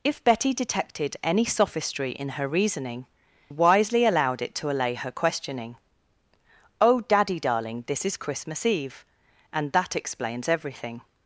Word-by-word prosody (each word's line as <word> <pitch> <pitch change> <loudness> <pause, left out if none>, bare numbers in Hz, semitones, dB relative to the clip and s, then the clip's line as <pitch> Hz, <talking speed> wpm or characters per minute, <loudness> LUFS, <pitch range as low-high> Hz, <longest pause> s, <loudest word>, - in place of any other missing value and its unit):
If 290 +2 -1
Betty 240 +3 +4
detected 190 - -3
any 185 +9 +2
sophistry 160 - 0
in 140 +2 -7
her 140 +1 -4
reasoning, 140 - -1 0.4
wisely 195 +10 +5
allowed 150 - +3
it 120 - -5
to 150 - -3
allay 125 -3 0
her 125 +1 -6
questioning. 125 -7 -3 1.0
"Oh, 240 +3 +7
daddy 205 -5 +2
darling, 115 -2 -2
this 145 - -2
is 195 0 -2
Christmas 150 - -6
Eve, 155 - -1 0.5
and 150 -2 -2
that 180 +4 +1
explains 120 +5 -5
everything. 135 -7 -3
150 Hz, 140 wpm, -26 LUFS, 130-205 Hz, 1.0 s, Oh